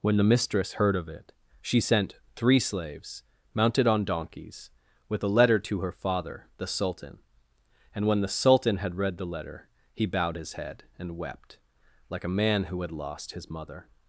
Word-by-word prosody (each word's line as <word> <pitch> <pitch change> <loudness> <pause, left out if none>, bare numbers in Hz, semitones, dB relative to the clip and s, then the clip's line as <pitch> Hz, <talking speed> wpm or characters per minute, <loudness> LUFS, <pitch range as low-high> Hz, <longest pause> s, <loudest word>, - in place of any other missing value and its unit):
When 105 0 +3
the 100 - +5
mistress 105 -3 +3
heard 100 -2 +3
of 90 -3 -4
it, 80 - -15 0.3
she 120 - +2
sent 105 -3 +2 0.2
three 125 +3 +5
slaves, 80 - -5 0.3
mounted 115 +4 +3
on 110 -3 +4
donkeys, 80 -1 -7 0.4
with 105 - -3
a 100 0 0
letter 115 -2 +7
to 100 -2 -4
her 90 -2 -3
father 90 -2 -5
the - - -7
sultan, 95 -3 -4 0.8
and 105 0 -2
when 105 -1 +3
the 100 - -1
sultan 125 -1 +4
had 90 -3 -5
read 95 -2 -2
the 95 - -6
letter 85 -3 -10 0.2
he 110 - -1
bowed 85 -4 -1
his 80 -3 -9
head - - -10
and 85 -1 -9
wept, 85 - -11 0.5
like - - -8
a 85 - -4
man 105 +1 +2
who 90 -1 -6
had 85 -2 -6
lost 75 -3 -8
his - - -12
mother. 80 -6 -12
100 Hz, 185 wpm, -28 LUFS, 85-110 Hz, 0.8 s, letter